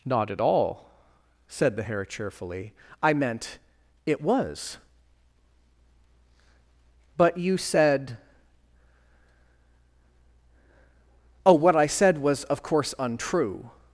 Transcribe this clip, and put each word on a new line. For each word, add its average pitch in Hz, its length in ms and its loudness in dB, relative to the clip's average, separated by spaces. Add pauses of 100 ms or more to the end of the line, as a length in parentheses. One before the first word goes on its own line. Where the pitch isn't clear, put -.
"Not 113 260 -2
at 101 100 -6
all," 127 480 -2 (580)
said 131 280 -2
the 107 80 -6
Hare 104 240 -6
cheerfully. 95 680 -12 (280)
"I 156 120 2
meant 127 440 -4 (480)
it 151 160 -2
was." 156 560 -4 (2500)
"But 175 200 4
you 180 200 0
said" 139 600 0 (3250)
"Oh, 185 80 10
what 160 220 6
I 151 100 4
said 175 340 2
was, 143 260 0
of - 160 -4
course, - 380 -2
untrue." 120 720 -4 (220)